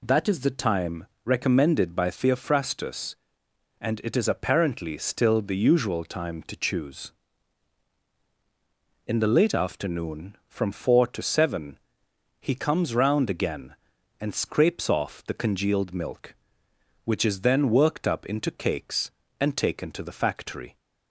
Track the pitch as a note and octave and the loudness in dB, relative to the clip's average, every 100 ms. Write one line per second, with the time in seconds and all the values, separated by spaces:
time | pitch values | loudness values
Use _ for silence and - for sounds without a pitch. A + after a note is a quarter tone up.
0 | A2+ C#3 G#3+ E3 C3 C3 A#2 G2 F2 E2+ | 2 2 2 0 -2 0 0 2 0 -4
1 | F2 _ - B2+ C3 B2+ D#3 C3+ F2 E2+ | -12 _ -2 2 4 6 6 4 2 0
2 | F2+ - B2+ B2+ - C#3+ C3+ - C2 - | -2 0 0 0 0 0 0 -8 -8 -8
3 | - - _ _ _ _ _ _ A2+ A2 | -12 -14 _ _ _ _ _ _ -4 -4
4 | A2+ B2+ G#2+ F#2 - C#3+ D#3+ - E2 D2 | -2 0 0 -2 2 2 2 -2 -8 -6
5 | - - A2+ A2 G2+ F#2+ A#2 E3 A2+ E2+ | -8 2 2 2 0 2 4 4 2 -4
6 | E2+ F#2+ E2+ E2 - - - F#2 C#2+ C2+ | -4 -6 -6 -6 -10 -8 -4 -4 -6 -12
7 | - _ _ _ _ _ _ _ _ _ | -18 _ _ _ _ _ _ _ _ _
8 | _ _ _ _ _ _ _ _ _ _ | _ _ _ _ _ _ _ _ _ _
9 | - A2+ G#2+ C3 C3 F2+ F2+ - G2 E2+ | -4 0 4 4 4 2 -2 -4 -4 -4
10 | E2 D#2 F#2 - _ - G#2 - - B2 | -4 -6 -10 -16 _ -4 -4 0 4 4
11 | A#2+ - - - D#3 F#2 D2 C#2 _ _ | 4 -2 -2 2 2 0 -6 -14 _ _
12 | _ _ _ _ - B2+ - E3 D#3 A#2+ | _ _ _ _ -4 -2 0 0 0 2
13 | C3+ D3 A2 F2 F2 D2 B1+ - _ _ | 2 2 0 0 -2 -4 -12 -20 _ _
14 | _ _ G#2+ - - - E3 E3+ - D#2+ | _ _ -8 -6 -4 2 2 2 0 0
15 | C#2+ - - - A2 F#2+ G2+ G2+ F#2+ F2+ | 0 -8 -8 -2 -2 0 0 0 0 -4
16 | D2+ - - - _ _ _ _ _ _ | -6 -8 -16 -20 _ _ _ _ _ _
17 | - A2+ A2 F#2+ A2 C3+ C3+ A#2 D#3 - | -2 0 0 2 2 2 4 4 4 2
18 | - E2 - G#2+ - - A2 D2 - - | -2 -2 -4 -4 -4 -2 -2 -2 -4 -6
19 | - _ _ _ C#3+ C3+ F#2+ - E2 - | -6 _ _ _ -2 0 -2 -2 -8 -8
20 | E2 - A2 - - D2+ B1 _ _ _ | -10 -2 -2 -2 -12 -12 -12 _ _ _
21 | _ | _